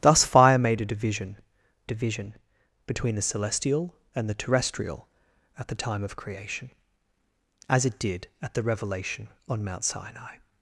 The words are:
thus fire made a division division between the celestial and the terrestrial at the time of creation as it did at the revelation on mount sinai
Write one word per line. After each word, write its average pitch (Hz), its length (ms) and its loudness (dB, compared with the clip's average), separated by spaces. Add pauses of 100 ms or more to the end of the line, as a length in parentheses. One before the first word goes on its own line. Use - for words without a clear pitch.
thus 156 220 8
fire 131 340 8
made 117 240 2
a 110 40 -2
division 104 520 -4 (480)
division 113 500 -6 (520)
between - 280 -2
the 104 60 -2
celestial 135 760 -2 (200)
and 113 140 -2
the 104 60 -2
terrestrial - 720 -2 (500)
at 127 80 -8
the - 80 -6
time 104 280 -4
of 101 140 -8
creation 101 540 -12 (1000)
as 131 160 4
it 123 140 -2
did 92 300 -4 (120)
at - 120 -10
the 117 100 0
revelation 107 680 -4 (200)
on 110 140 -2
mount 92 200 -6
sinai - 520 -8 (260)